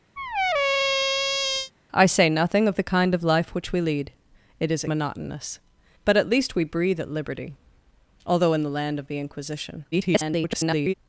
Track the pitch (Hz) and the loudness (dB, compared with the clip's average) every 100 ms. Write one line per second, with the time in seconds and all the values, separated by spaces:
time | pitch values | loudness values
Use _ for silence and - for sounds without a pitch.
0 | _ 1077 1077 855 740 622 554 554 554 539 | _ -12 -6 -2 0 2 2 2 2 0
1 | 539 539 554 554 539 539 539 _ _ - | 0 0 -2 -2 -2 -4 -8 _ _ 2
2 | 190 - 165 156 180 202 220 190 180 185 | 4 4 2 2 2 2 0 -2 0 2
3 | 180 175 170 160 165 175 - 180 165 147 | 2 2 2 2 0 -6 -2 -2 0 -2
4 | 139 _ _ - _ _ 160 156 160 156 | -6 _ _ -20 _ _ -2 0 0 -2
5 | 147 - 151 143 - - _ _ _ _ | -2 -6 -10 -10 -10 -14 _ _ _ _
6 | - 202 156 254 254 180 160 165 180 170 | 4 4 4 2 2 -2 0 0 0 0
7 | - 151 139 135 127 139 _ _ _ _ | -4 -6 -6 -8 -10 -14 _ _ _ _
8 | _ _ - 175 170 156 147 147 147 147 | _ _ -2 2 4 2 0 -2 -2 -4
9 | 139 143 143 - 143 151 - 165 - 170 | -6 -6 -6 -10 -8 -8 -8 -12 -2 0
10 | 190 160 156 165 160 - 160 160 143 190 | 2 2 2 0 0 0 0 2 2 -2